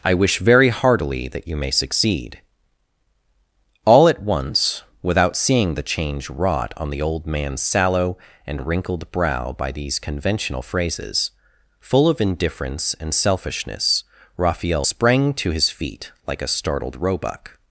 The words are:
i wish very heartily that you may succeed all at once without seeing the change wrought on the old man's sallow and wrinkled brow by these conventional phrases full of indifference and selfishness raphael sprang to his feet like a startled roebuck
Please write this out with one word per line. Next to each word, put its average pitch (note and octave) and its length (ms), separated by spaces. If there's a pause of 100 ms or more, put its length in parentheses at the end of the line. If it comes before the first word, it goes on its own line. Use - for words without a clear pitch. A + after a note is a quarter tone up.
i F#2 120
wish F#2+ 240
very B2 300
heartily D#2 580
that - 200
you D#2+ 80
may C#2 160
succeed C2+ 680 (1500)
all C3 220
at D#3+ 120
once C#2+ 600 (220)
without F2+ 320
seeing G#2+ 400
the C#2+ 80
change C#2+ 440
wrought D2 480
on D2+ 140
the C#2+ 140
old D#2+ 240
man's D2 340
sallow F#2 560 (300)
and D2 180
wrinkled E2+ 460
brow C2+ 400
by C2 200
these C#2+ 280
conventional D2 640
phrases E2 640 (500)
full C#3+ 300
of D#3+ 100
indifference D#2+ 800
and D#2 140
selfishness - 880 (340)
raphael E2 500
sprang C3 520
to F#2+ 160
his D#2+ 200
feet - 400 (160)
like C#2+ 160
a C2 40
startled C2 540
roebuck E2+ 580 (120)